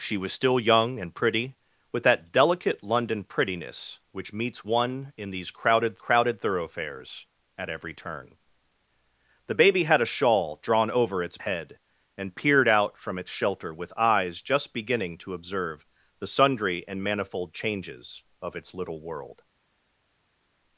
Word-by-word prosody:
She 105 Hz, -, -2 dB
was 95 Hz, 0 st, -5 dB
still 130 Hz, -1 st, +3 dB
young 115 Hz, +2 st, +4 dB
and 85 Hz, -3 st, -9 dB
pretty, 115 Hz, +3 st, 0 dB, 0.4 s
with -, -, -3 dB
that 85 Hz, +1 st, +4 dB
delicate 175 Hz, -, +3 dB
London 110 Hz, -1 st, -1 dB
prettiness 90 Hz, 0 st, -4 dB
which -, -, -10 dB
meets 115 Hz, +1 st, -5 dB
one 125 Hz, +5 st, -1 dB
in 105 Hz, -2 st, -9 dB
these 95 Hz, -2 st, -7 dB
crowded 115 Hz, 0 st, +2 dB
crowded 120 Hz, -2 st, +2 dB
thoroughfares 90 Hz, -4 st, -5 dB, 0.3 s
at -, -, -7 dB
every -, -, -8 dB
turn. -, -, -12 dB, 1.1 s
The -, -, -3 dB
baby 190 Hz, -4 st, +7 dB
had 155 Hz, -2 st, +5 dB
a -, -, +3 dB
shawl -, -, +2 dB
drawn 110 Hz, -1 st, +2 dB
over 100 Hz, -8 st, +1 dB
its 85 Hz, -, -9 dB
head, -, -, -5 dB, 0.4 s
and 95 Hz, -2 st, -9 dB
peered 140 Hz, -4 st, +5 dB
out 105 Hz, -1 st, +4 dB
from 100 Hz, -4 st, -7 dB
its 90 Hz, -, -9 dB
shelter -, -, -3 dB
with 90 Hz, +2 st, -10 dB
eyes 95 Hz, -6 st, +2 dB
just 140 Hz, +1 st, -1 dB
beginning 115 Hz, -7 st, -2 dB
to 95 Hz, -, -11 dB
observe 85 Hz, -3 st, -6 dB, 0.3 s
the -, -, -8 dB
sundry 105 Hz, -10 st, +2 dB
and 95 Hz, -1 st, -8 dB
manifold 100 Hz, -4 st, -4 dB
changes 95 Hz, -, -6 dB, 0.2 s
of -, -, -8 dB
its -, -, -11 dB
little 90 Hz, -4 st, -8 dB
world. 85 Hz, +1 st, -12 dB
105 Hz, 150 wpm, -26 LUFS, 90-120 Hz, 1.1 s, baby